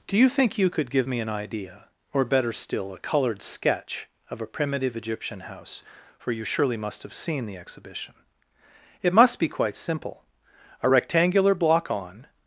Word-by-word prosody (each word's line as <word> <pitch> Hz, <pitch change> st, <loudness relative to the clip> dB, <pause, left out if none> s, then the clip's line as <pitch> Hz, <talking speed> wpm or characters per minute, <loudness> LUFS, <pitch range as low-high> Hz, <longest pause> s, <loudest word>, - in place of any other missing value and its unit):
Do 195 Hz, -, 0 dB
you 260 Hz, +3 st, +8 dB
think 265 Hz, -5 st, +1 dB
you 190 Hz, -3 st, +4 dB
could 150 Hz, -8 st, -3 dB
give 130 Hz, -2 st, +2 dB
me 125 Hz, -2 st, -2 dB
an 110 Hz, -1 st, -4 dB
idea, 105 Hz, -3 st, -7 dB, 0.3 s
or 135 Hz, -2 st, +2 dB
better 130 Hz, -2 st, +2 dB
still, 95 Hz, -3 st, -2 dB
a -, -, -14 dB
coloured 125 Hz, -9 st, -1 dB
sketch -, -, 0 dB, 0.2 s
of 115 Hz, -, -7 dB
a 110 Hz, -, -5 dB
primitive 135 Hz, -3 st, -2 dB
Egyptian 110 Hz, -3 st, -6 dB
house, -, -, -10 dB, 0.3 s
for -, -, -5 dB
you 110 Hz, -1 st, -4 dB
surely 120 Hz, +2 st, +1 dB
must 105 Hz, -1 st, -5 dB
have -, -, -12 dB
seen 145 Hz, -8 st, 0 dB
the 100 Hz, -3 st, -9 dB
exhibition. 90 Hz, -, -8 dB, 0.9 s
It 180 Hz, 0 st, +2 dB
must 240 Hz, +3 st, +8 dB
be 165 Hz, -, +1 dB
quite 105 Hz, -, -2 dB
simple: 160 Hz, -2 st, -3 dB, 0.6 s
a -, -, +2 dB
rectangular 180 Hz, +9 st, +4 dB
block 165 Hz, -1 st, +2 dB
on 100 Hz, +6 st, -6 dB
130 Hz, 180 wpm, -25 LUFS, 110-165 Hz, 0.9 s, you